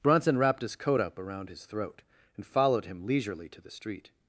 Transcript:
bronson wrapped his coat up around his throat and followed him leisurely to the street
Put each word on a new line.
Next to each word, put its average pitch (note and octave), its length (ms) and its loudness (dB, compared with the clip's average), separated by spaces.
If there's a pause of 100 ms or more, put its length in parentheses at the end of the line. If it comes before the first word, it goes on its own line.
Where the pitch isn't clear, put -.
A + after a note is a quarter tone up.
bronson D3 380 4
wrapped C3+ 240 2
his A2+ 120 -6
coat C#3 240 2
up F#2 200 -2
around F#2+ 320 -10
his F2 160 -18
throat G#2+ 360 -8 (340)
and G#2 100 -12
followed C3+ 400 2
him F2+ 180 -12
leisurely G2+ 460 -4
to - 100 -20
the - 100 -20
street - 400 -12 (180)